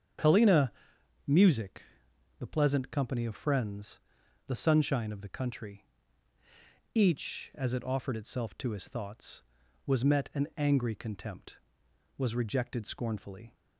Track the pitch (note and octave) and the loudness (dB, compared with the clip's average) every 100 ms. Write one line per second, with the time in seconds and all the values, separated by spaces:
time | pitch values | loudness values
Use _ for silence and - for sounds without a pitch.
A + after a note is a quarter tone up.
0 | _ - D#3 F#3 A3+ E3 C3+ _ _ _ | _ 0 4 6 6 6 4 _ _ _
1 | _ _ - D3+ G3+ A#2 G2 - - _ | _ _ 2 6 6 4 -4 -14 -20 _
2 | _ _ _ _ B2 D#3 D3 C#3 B2+ - | _ _ _ _ -8 0 2 2 -2 -4
3 | C3 B2 A#2 G#2+ - C#3 A2 G2+ G#2 - | -2 -2 -4 -4 -2 -2 -2 -6 -12 -18
4 | _ _ _ _ - B2 - D#3 C#3+ C3 | _ _ _ _ -8 -2 4 4 2 -2
5 | A2 G2+ G2 - B2 - G#2+ G#2 _ _ | -2 -8 -10 -6 -6 -6 -12 -14 _ _
6 | _ _ _ _ _ - - _ _ A3+ | _ _ _ _ _ -20 -20 _ _ 4
7 | G3 D#3 - - - - B2+ B2 B2+ C3 | 4 4 -6 -12 -14 -6 -4 -2 -2 -4
8 | - A2+ G#2 B2+ A#2 - B2 G#2 - A#2+ | -4 -6 -6 -6 -6 -4 -4 -4 -8 -8
9 | G2+ - - - _ _ _ _ - C3+ | -10 -10 -14 -14 _ _ _ _ -2 2
10 | C3+ C#3+ C3+ D3 C#3+ - D3 C#3+ A#2 G#2+ | 4 2 0 -4 -4 -2 2 2 0 -4
11 | A2 G2+ A2 F#2 - - _ _ _ _ | -8 -8 -10 -12 -16 -20 _ _ _ _
12 | _ - B2+ A#2 A2+ C3 A#2 A#2+ G#2+ - | _ -4 -2 -2 -2 -2 -4 -6 -6 -6
13 | A#2 G#2+ - F#2+ G#2+ _ _ | -4 -4 -8 -14 -16 _ _